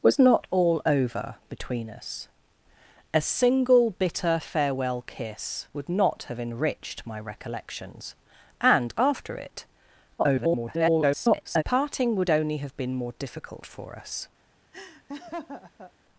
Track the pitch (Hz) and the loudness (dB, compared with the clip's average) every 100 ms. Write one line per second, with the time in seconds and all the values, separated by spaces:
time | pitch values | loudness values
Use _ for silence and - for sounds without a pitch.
0 | 226 247 254 233 - 185 175 165 - 143 | 4 6 6 6 2 2 4 2 2 2
1 | 123 - 110 110 _ - - 120 113 - | 2 -2 -8 -12 _ -12 -6 -6 -6 -12
2 | - - - _ _ _ _ _ - - | -12 -14 -14 _ _ _ _ _ -20 -20
3 | _ 156 - - 247 262 254 247 233 - | _ -2 0 2 4 4 6 6 6 0
4 | 185 - 175 165 - 160 143 135 127 123 | -2 0 0 0 0 0 0 0 -2 -2
5 | - - 113 107 - - - 147 139 185 | -6 -8 -8 -8 -10 -10 -8 -8 -2 2
6 | 185 - - 120 120 117 147 101 - - | 2 2 -8 -6 -4 -2 -2 -2 -10 -12
7 | 117 107 107 101 117 117 - - 92 104 | -10 -8 -10 -10 -8 -8 -8 -12 -12 -14
8 | - - _ - _ _ 254 165 120 - | -16 -18 _ -20 _ _ 2 2 0 0
9 | 269 277 - 107 - - - _ _ _ | 0 0 -6 -10 -10 -14 -18 _ _ _
10 | _ - 151 131 127 123 117 165 165 165 | _ -2 2 2 2 0 -2 2 4 6
11 | 147 143 233 - - - - 254 285 - | 4 2 2 2 0 -2 0 0 0 0
12 | 240 208 175 156 151 151 139 - 127 131 | 0 2 2 2 2 -2 -6 -4 -4 -2
13 | 123 - 139 - - - - - 101 - | -4 -6 -8 -8 -12 -14 -14 -14 -12 -12
14 | - - - _ _ _ _ 370 381 320 | -10 -12 -12 _ _ _ _ -18 -18 -20
15 | _ 285 349 339 - 269 185 _ 185 _ | _ -14 -10 -10 -10 -14 -14 _ -20 _
16 | _ | _